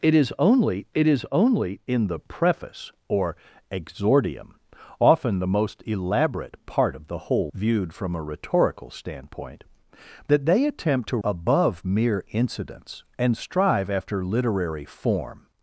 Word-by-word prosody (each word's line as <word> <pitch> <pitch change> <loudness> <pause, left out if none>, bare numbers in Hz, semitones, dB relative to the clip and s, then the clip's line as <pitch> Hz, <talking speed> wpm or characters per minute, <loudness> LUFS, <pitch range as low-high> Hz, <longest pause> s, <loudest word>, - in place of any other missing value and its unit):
It 160 0 +5
is 145 -5 +4
only 235 +3 +4
it 155 0 +3
is 140 -5 +3
only 205 - +2
in 120 -4 +1
the 85 -4 -5
Preface, - - -2 0.2
or - - -1 0.4
'Exordium,' - - 0 0.4
often 95 - +5
the 90 - -2
most 105 +2 -1
elaborate 110 - -1
part - - +1
of 75 - -16
the - - -6
whole 75 - -1
viewed 105 -4 -1
from 90 -4 -5
a 80 - -5
rhetorical 75 0 -1
standpoint, - - -12 0.6
that 145 0 +3
they 205 - +5
attempt 150 - -1
to 120 - 0
above 85 -3 +1
mere 105 +1 0
incidents 120 +3 -5
and 120 -2 +1
strive 185 - +1
after 95 -1 -3
literary 95 - -1
form. - - -4
110 Hz, 140 wpm, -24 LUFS, 95-145 Hz, 0.6 s, It